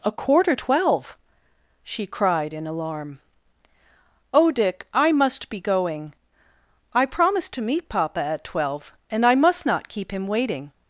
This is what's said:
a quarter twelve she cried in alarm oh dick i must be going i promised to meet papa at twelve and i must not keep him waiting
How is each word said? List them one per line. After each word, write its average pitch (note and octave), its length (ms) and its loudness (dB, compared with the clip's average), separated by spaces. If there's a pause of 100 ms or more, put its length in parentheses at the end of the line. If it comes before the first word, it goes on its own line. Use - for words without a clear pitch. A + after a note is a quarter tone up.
a G#3+ 80 0
quarter D4+ 440 2
twelve C4 600 0 (680)
she G3+ 240 -8
cried D#3+ 460 0
in D#3 120 -8
alarm D#3 540 -8 (1120)
oh E4 160 6
dick G#3+ 440 0
i D#4 180 4
must C#4 360 0
be G3+ 120 -10
going E3+ 560 -2 (800)
i B3+ 120 2
promised F4+ 480 0
to B3 80 -6
meet C4+ 260 -2
papa F3 320 -2
at D3+ 240 -4
twelve D3 480 -4 (200)
and A3+ 120 0
i B3 120 6
must E4+ 280 4
not G3 240 0
keep G3 240 -8
him F#3+ 140 -6
waiting G3 460 -4 (180)